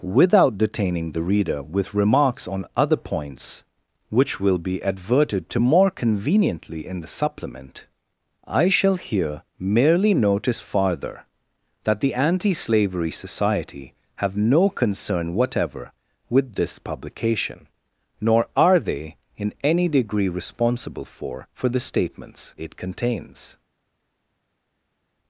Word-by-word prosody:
Without 175 Hz, -, +5 dB
detaining 95 Hz, -6 st, -1 dB
the 80 Hz, -, -3 dB
reader 95 Hz, -4 st, 0 dB
with 95 Hz, +8 st, -3 dB
remarks 110 Hz, +6 st, +3 dB
on 95 Hz, 0 st, -5 dB
other -, -, +3 dB
points 70 Hz, -4 st, -5 dB, 0.5 s
which 130 Hz, +5 st, +2 dB
will 95 Hz, -1 st, +2 dB
be 90 Hz, +2 st, -5 dB
adverted 100 Hz, +4 st, 0 dB
to 120 Hz, -, -1 dB
more 170 Hz, +11 st, +5 dB
conveniently 110 Hz, -, 0 dB
in 90 Hz, -1 st, -6 dB
the 80 Hz, -, -12 dB
Supplement, 65 Hz, 0 st, -5 dB, 0.6 s
I 165 Hz, +6 st, +3 dB
shall 195 Hz, 0 st, +4 dB
here 90 Hz, -, -3 dB, 0.2 s
merely 155 Hz, -, +4 dB
notice 105 Hz, 0 st, +1 dB
farther, 95 Hz, -3 st, -2 dB, 0.6 s
that 110 Hz, -1 st, +1 dB
the 135 Hz, -, +1 dB
Anti 175 Hz, +9 st, +2 dB
Slavery 100 Hz, -, +1 dB
Society 70 Hz, -2 st, -2 dB, 0.2 s
have 100 Hz, -1 st, -3 dB
no 135 Hz, -, +4 dB
concern 95 Hz, -, -1 dB
whatever 125 Hz, +6 st, -2 dB, 0.4 s
with 125 Hz, -3 st, +2 dB
this -, -, -1 dB
publication, 115 Hz, -3 st, -4 dB, 0.5 s
nor 115 Hz, +1 st, +3 dB
are 180 Hz, 0 st, +6 dB
they 80 Hz, -, -6 dB, 0.2 s
in 105 Hz, 0 st, -4 dB
any 170 Hz, +5 st, +3 dB
degree 110 Hz, -, +1 dB
responsible 120 Hz, +7 st, -3 dB
for -, -, -10 dB
for 125 Hz, -, -1 dB
the 125 Hz, +1 st, 0 dB
statements -, -, -3 dB
it 80 Hz, 0 st, -10 dB
contains. 110 Hz, +6 st, -4 dB
105 Hz, 120 wpm, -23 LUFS, 90-130 Hz, 0.6 s, are